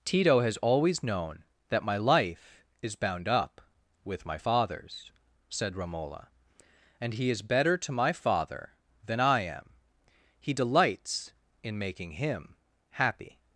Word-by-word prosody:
"Tito 185 -9 +6
has 110 -4 0
always 145 +9 +3
known 85 - -4 0.3
that - - +1
my 105 -1 -1
life 100 -6 +2 0.2
is 115 -3 -5
bound 90 -4 -3
up - - +1 0.4
with - - -8
my 80 0 -6
father's," 115 +6 -1 0.4
said 95 -3 -3
Romola; 85 -5 -8 0.7
"and 120 -2 -4
he 125 +2 0
is 110 -5 -1
better 140 - +3
to 155 -6 -5
my 120 -1 +3
father - - -2 0.3
than 115 +2 -2
I 135 -2 +6
am: 90 -4 -9 0.7
he 145 - -3
delights 125 -3 +2 0.3
in 110 -2 -7
making 95 -4 -7
him - - -5 0.3
happy." - - -1
115 Hz, 135 wpm, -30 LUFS, 90-125 Hz, 0.7 s, Tito